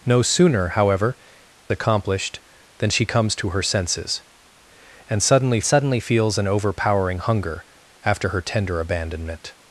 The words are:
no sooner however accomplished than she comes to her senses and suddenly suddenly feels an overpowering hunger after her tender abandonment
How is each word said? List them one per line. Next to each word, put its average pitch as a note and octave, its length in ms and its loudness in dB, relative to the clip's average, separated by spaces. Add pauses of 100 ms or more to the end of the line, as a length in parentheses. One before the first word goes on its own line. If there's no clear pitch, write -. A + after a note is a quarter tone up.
no B2 180 4
sooner A#2 460 2
however G2+ 480 2 (520)
accomplished G2+ 680 -2 (380)
than G#2+ 120 0
she A2 160 0
comes A2 300 0
to G2+ 140 -6
her F#2+ 120 -2
senses - 600 -4 (880)
and G#2+ 140 0
suddenly B2+ 420 2
suddenly C3+ 380 2
feels A2 380 0
an G2+ 100 0
overpowering G2 720 0
hunger F2 460 -2 (400)
after G2+ 260 0
her F#2 120 -2
tender F2+ 380 -2
abandonment D#2+ 760 -6 (160)